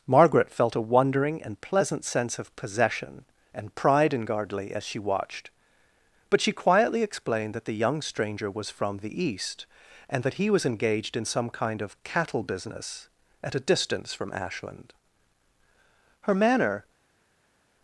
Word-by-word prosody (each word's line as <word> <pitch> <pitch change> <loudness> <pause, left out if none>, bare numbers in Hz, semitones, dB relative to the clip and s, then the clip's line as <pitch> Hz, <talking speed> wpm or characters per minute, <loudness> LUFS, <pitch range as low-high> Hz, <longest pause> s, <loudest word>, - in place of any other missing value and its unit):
Margaret 155 +6 +8
felt 120 -2 +1
a - - +1
wondering 135 +6 +3
and 105 -2 -11
pleasant 190 -6 +1
sense 120 -2 -1
of - - -11
possession - - -1 0.3
and 105 0 -11
pride 150 +1 +5
in 115 -5 -2
Gardley 105 -2 -4
as 105 - -5
she - - -6
watched, 100 -2 -4 0.8
but 200 - +5
she 215 - +4
quietly 210 +4 +4
explained 110 - -3
that 115 - -8
the 115 - -4
young 130 +8 +1
stranger 105 -5 -3
was 100 +1 -6
from 100 -1 -4
the 110 - -6
East, 100 - -4 0.4
and 135 -3 -2
that 135 - -1
he 195 +4 0
was 195 -6 +4
engaged 110 -4 0
in 115 - -4
some 120 +1 -1
kind 110 -2 -4
of 105 - -9
cattle - - -1
business - - -8 0.4
at - - -5
a - - +1
distance - - +1
from - - -7
Ashland. - - -9 1.3
Her 205 -1 +2
manner 225 +6 +3
120 Hz, 155 wpm, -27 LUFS, 105-155 Hz, 1.3 s, Margaret